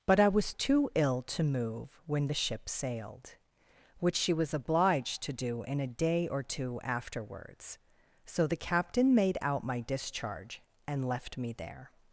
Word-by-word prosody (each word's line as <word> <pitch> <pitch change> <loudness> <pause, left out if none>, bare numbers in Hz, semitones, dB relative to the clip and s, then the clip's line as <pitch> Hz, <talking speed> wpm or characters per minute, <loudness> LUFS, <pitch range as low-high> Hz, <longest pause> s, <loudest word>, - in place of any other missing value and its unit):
But 190 0 +7
I 205 - +9
was 205 0 +2
too 280 0 +3
ill 130 -5 +3
to 165 - -2
move 125 -1 -3
when 145 -2 0
the 150 - -1
ship 115 -6 -1
sailed, 115 -6 -6 0.6
which 175 0 +2
she 175 - +3
was 160 -2 -1
obliged 160 0 +2
to 145 - -4
do 120 -2 -4
in 140 +2 -3
a 135 - -2
day 165 +7 0
or 140 0 -2
two 125 -3 -5
afterwards, 120 -3 -7 0.5
so 170 -2 +1
the 170 - -1
captain 245 +11 +3
made 190 -4 +4
out 140 -2 -1
my 125 -1 -2
discharge, 135 +3 -6 0.3
and 140 -3 -2
left 125 +1 -4
me 120 -2 -4
there. 85 -6 -12
140 Hz, 170 wpm, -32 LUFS, 125-170 Hz, 0.6 s, I